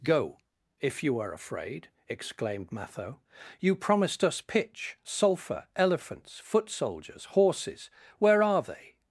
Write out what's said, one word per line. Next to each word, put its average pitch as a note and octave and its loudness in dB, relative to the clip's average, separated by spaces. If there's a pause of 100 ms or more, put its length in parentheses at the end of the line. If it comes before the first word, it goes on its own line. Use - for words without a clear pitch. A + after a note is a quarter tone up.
"Go, C3 0 (400)
if - -4
you B2+ 0
are G2+ -6
afraid!" F#2 -10 (180)
exclaimed G2+ -8
Matho; G#2 -12 (400)
"you F#3+ 2
promised G3 0
us E3+ 2
pitch, - -4
sulphur, - 0
elephants, - -2
foot G#3+ 0
soldiers, - -8
horses! - 2 (300)
where G#3 6
are G3+ 4
they?" - -14 (140)